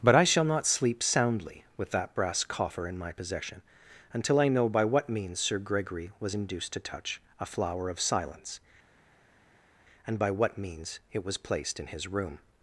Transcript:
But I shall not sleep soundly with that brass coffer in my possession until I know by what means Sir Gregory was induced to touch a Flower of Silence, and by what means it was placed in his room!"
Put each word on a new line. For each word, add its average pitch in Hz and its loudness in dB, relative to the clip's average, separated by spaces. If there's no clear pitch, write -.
But 117 10
I 160 10
shall 165 4
not 156 0
sleep 120 2
soundly 117 2
with 101 -4
that 92 -2
brass 90 0
coffer 87 -2
in 90 -6
my 87 -8
possession 90 -8
until 139 2
I 143 4
know 123 4
by 107 4
what 127 2
means 98 -4
Sir - 0
Gregory 98 -4
was 104 -4
induced 95 -4
to 98 -6
touch - -8
a 101 -4
Flower 90 -2
of 87 -8
Silence, - -2
and 113 0
by 101 2
what 104 2
means 85 -10
it 95 -4
was 98 -4
placed - -4
in 76 -8
his 78 -10
room!" 90 -4